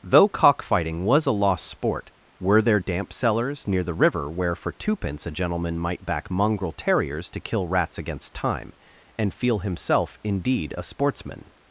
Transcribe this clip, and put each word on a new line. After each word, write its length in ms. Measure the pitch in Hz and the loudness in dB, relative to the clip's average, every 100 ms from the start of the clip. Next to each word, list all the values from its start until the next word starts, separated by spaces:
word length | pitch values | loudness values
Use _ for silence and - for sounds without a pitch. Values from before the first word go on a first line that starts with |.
Though 240 | 95 131 202 | 6 6 6
cockfighting 760 | - 151 - - 98 80 82 | 6 4 4 0 0 0 -2
was 220 | 95 143 147 | 2 2 2
a 40 | |
lost 340 | 104 98 92 | 2 2 0
sport, 460 | - - 117 71 - _ _ _ | -4 -4 -4 -4 -8 _ _ _
were 240 | 92 107 | 4 4
there 160 | 110 107 | 6 2
damp 360 | 95 90 95 | 2 -4 -4
cellars 540 | - 120 110 127 147 - | -2 0 0 -2 -4 -2
near 160 | 92 | 0
the 120 | 87 | 0
river 360 | 82 160 87 73 | 2 2 2 -4
where 240 | 85 87 | -2 0
for 160 | 85 87 | 0 -6
twopence 560 | - - 214 73 73 - | -4 -4 -2 -4 -6 -6
a 40 | |
gentleman 460 | 78 87 85 85 82 | -4 -2 -2 -2 -2
might 300 | 85 90 | -2 -4
back 240 | - 78 - | -4 -4 -2
mongrel 440 | 92 104 104 90 | 0 0 0 -4
terriers 580 | - - 175 76 76 - | -4 0 0 0 -6 -6
to 100 | - | -10
kill 260 | - 107 87 | -4 -4 0
rats 300 | 90 82 - | 0 0 -4
against 380 | 80 73 - | -6 -6 -8
time, 400 | - 131 76 57 _ _ - _ - | -4 -4 -4 -8 _ _ -20 _ -4
and 160 | 104 | -4
feel 280 | - 123 107 | 0 0 0
himself 580 | 98 87 - 139 87 - | -2 -4 0 0 0 -6
indeed 520 | 107 98 104 123 73 - | -4 -2 0 -2 -2 -6
a 60 | |
sportsman? 640 | - - 143 - - - - _ _ | -8 -2 -2 -2 -12 -14 -18 _ _